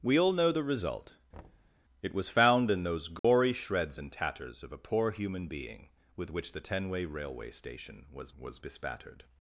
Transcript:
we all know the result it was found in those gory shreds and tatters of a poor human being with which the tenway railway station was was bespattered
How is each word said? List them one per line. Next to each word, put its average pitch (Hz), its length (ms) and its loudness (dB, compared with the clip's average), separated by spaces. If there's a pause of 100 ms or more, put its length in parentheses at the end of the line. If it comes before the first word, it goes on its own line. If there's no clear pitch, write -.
we 131 160 4
all 185 140 6
know 170 180 4
the 160 120 0
result 92 540 -2 (840)
it 90 140 -6
was 95 160 -2
found 120 400 6
in 92 120 2
those 82 260 -2
gory 123 440 4
shreds 82 460 -2
and 71 160 -10
tatters 65 500 -6
of 65 80 -12
a 69 80 -12
poor 110 320 0
human 95 380 -4
being 60 400 -10 (260)
with 87 160 -8
which 82 220 -4
the 78 80 -8
tenway 92 460 -2
railway 69 440 -8
station 58 640 -10
was 65 260 -10
was 62 200 -10
bespattered - 680 -10 (240)